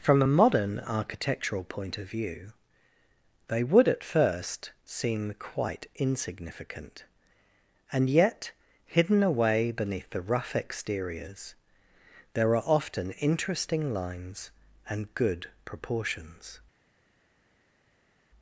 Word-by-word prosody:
From 140 -2 +6
a - - +5
modern 135 - +5
architectural 105 -3 -2
point 95 0 -7
of 100 -2 -10
view, 105 -2 -7 0.9
they 115 +1 0
would 215 - +8
at - - +2
first - - 0
seem 105 -4 -3
quite - - -5
insignificant, 125 - -5 0.9
and 130 0 +2
yet, 170 - +4 0.3
hidden 200 +5 +4
away 115 - +3
beneath 100 -4 -5
the - - -5
rough 120 +7 -2
exteriors, 95 -2 -5 0.8
there 115 0 +3
are 115 - +1
often 150 - +1
interesting 155 - 0
lines 90 0 -7 0.4
and 105 0 -6
good 85 -1 -1 0.2
proportions. 85 -8 -6
110 Hz, 100 wpm, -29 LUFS, 95-140 Hz, 0.9 s, would